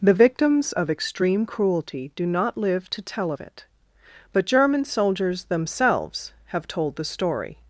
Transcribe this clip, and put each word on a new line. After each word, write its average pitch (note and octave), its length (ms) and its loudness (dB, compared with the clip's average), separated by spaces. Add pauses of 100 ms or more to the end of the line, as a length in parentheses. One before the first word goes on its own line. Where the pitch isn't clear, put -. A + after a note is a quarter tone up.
The G3 120 6
victims C#4 560 4
of E3 180 -2
extreme F#3 560 0
cruelty E3 680 -2
do F3 100 -4
not F3 320 -2
live F#3 340 -2
to - 100 -10
tell F#3 320 -6
of C#3+ 100 -6
it; - 240 -18 (720)
but F#3+ 100 4
German C#4 400 2
soldiers F#3+ 600 0
themselves E3 920 -2 (120)
have E3+ 220 -6
told D3+ 280 -4
the D#3+ 80 -8
story. C3+ 520 -4 (140)